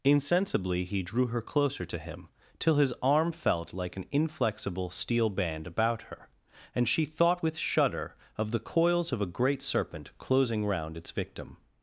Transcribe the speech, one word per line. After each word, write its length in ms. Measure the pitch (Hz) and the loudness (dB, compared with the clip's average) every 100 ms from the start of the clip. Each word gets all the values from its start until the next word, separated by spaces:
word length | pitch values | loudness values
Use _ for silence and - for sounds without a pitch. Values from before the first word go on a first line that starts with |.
Insensibly 800 | 139 147 - 180 190 - 92 90 | 4 4 4 0 2 0 0 -2
he 200 | 90 98 | 0 -2
drew 240 | 90 113 123 | -2 0 0
her 140 | 117 | -2
closer 440 | - 147 143 - | -2 0 0 -2
to 140 | 87 82 | -6 -6
him 300 | 78 80 87 _ _ _ | -8 -12 -14 _ _ _
till 200 | - 147 | 2 4
his 160 | 139 - | 2 2
arm 300 | 131 151 165 | 2 2 2
felt 420 | - - 85 82 | 0 0 0 -2
like 220 | 92 90 | -4 -4
an 100 | - - | -4 -2
inflexible 760 | 143 160 - 117 - 101 90 90 | 0 0 0 -2 0 -4 -2 -4
steel 400 | - - 117 113 | -4 -2 0 2
band 380 | 98 87 78 78 | 0 -2 -2 -4
about 360 | 90 87 - | 0 0 0
her, 260 | - - - _ _ - - | -8 -16 -16 _ _ -20 -6
and 140 | 127 123 | -2 0
she 180 | - | 0
thought 400 | 151 - 170 175 | -2 2 2 2
with 140 | 160 160 | -2 -2
shudder 580 | - - 135 82 78 - - - | -2 2 2 0 -6 -10 -14 -4
of 140 | 107 | -2
the 80 | 110 | -2
coils 520 | - 165 170 175 170 | 0 2 4 2 -2
of 100 | 107 | -2
a 60 | 95 | -2
great 340 | 92 131 139 | 0 -2 0
serpent 500 | - 117 - 80 - _ | -2 -2 -2 -8 -12 _
closing 460 | - 131 123 110 | 0 2 4 0
round 320 | 104 90 78 80 | 0 0 -2 -6
its 140 | - | -6
victim. 460 | - 92 - 71 - _ _ | -6 -6 -8 -12 -14 _ _